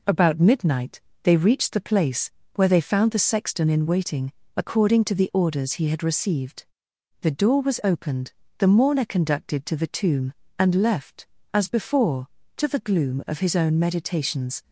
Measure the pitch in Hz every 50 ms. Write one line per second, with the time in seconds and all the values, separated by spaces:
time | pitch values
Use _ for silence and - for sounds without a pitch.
0 | _ - 175 - 180 160 156 151 165 196 269 - - 160 139 127 123 - - -
1 | _ - - _ _ - 175 165 160 202 262 - - - - 202 - - 214 202
2 | 165 135 127 - - - _ - - _ _ - 190 180 185 170 151 - 208 196
3 | 214 226 214 208 - - - 214 _ - - - 160 156 156 156 156 160 175 190
4 | 175 - 151 135 131 135 _ - - - _ - 185 - - 226 208 208 233 226
5 | 214 - 202 175 190 - - 190 180 165 151 143 135 135 - - 160 151 156 156
6 | 160 165 156 - - 208 165 139 131 135 _ - - _ _ _ _ _ _ _
7 | _ _ _ _ - 165 143 - 202 220 269 285 262 277 254 - - 202 175 -
8 | - 151 131 127 127 - _ _ - - _ _ - 185 196 214 262 285 294 269
9 | 240 _ - 180 160 143 147 143 _ - 151 139 - - 160 143 160 - - -
10 | - 180 147 135 131 131 - _ - - _ - 190 185 175 185 208 233 214 147
11 | - - _ - - _ - - - _ - 208 190 - - 226 - - - 277
12 | 240 170 135 131 131 _ - - - _ _ - 302 277 - 240 _ - 196 175
13 | 143 131 127 135 - - 156 - 185 175 - 180 165 160 156 160 170 170 170 175
14 | - - 180 160 139 - - 135 127 127 - - _ _